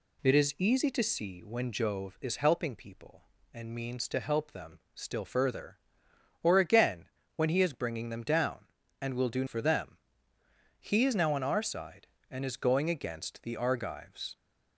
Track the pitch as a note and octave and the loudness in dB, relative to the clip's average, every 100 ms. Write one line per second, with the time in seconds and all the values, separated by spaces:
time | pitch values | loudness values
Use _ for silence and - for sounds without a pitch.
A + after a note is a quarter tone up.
0 | _ _ C3 C#3+ C#3+ - F#3 C3 C#4 - | _ _ 4 6 4 0 0 2 2 0
1 | - - G2+ F2+ F#2 A#2+ B2+ A2 A2 G2 | -2 -2 -6 -8 -8 -4 -4 0 0 0
2 | F#2+ - B2 - D3 E3+ D#3 A#2 - - | -6 -8 -8 2 2 4 0 -8 -16 -18
3 | - - _ _ _ A#2 A#2 A#2 A#2 B2 | -20 -20 _ _ _ -10 -8 -6 -6 -6
4 | - C3 C3 D3+ - F#2 D#2+ D#2+ _ - | -2 -2 0 0 -2 -12 -12 -16 _ -14
5 | - A#2 F#2+ B2 C3+ G2 - - _ _ | -6 -6 -2 0 0 -2 -10 -18 _ _
6 | _ _ _ _ E3 F#3+ F3+ A3+ D3 F2 | _ _ _ _ 4 4 6 6 4 0
7 | E2 _ _ - D#3 F3 F3+ B2+ A#2+ A#2 | -14 _ _ -2 2 4 2 0 -4 -2
8 | A#2 A#2 A#2 D#3+ B2+ - - _ _ _ | -4 -6 0 2 2 -4 -18 _ _ _
9 | C3+ B2+ B2+ B2+ C3 A#2 B2+ C3+ - - | -4 0 0 0 -2 -2 0 0 -2 -16
10 | _ _ _ _ _ _ _ _ - G#3 | _ _ _ _ _ _ _ _ -2 2
11 | C4 G#3+ D#3+ C#3+ C3+ F#3 - F2+ D#2+ F#2 | 2 2 2 2 0 -2 -2 -8 -10 -14
12 | - _ _ C3+ C3+ - B2+ C3 D#3+ E3 | -20 _ _ -6 -6 0 2 4 2 -2
13 | F2+ E2 - - A#2+ G#2 B2 B2+ G2+ D2 | -4 -6 -10 -10 -8 -4 -2 0 -2 -8
14 | F#2+ - - - _ _ _ | -12 -12 -12 -12 _ _ _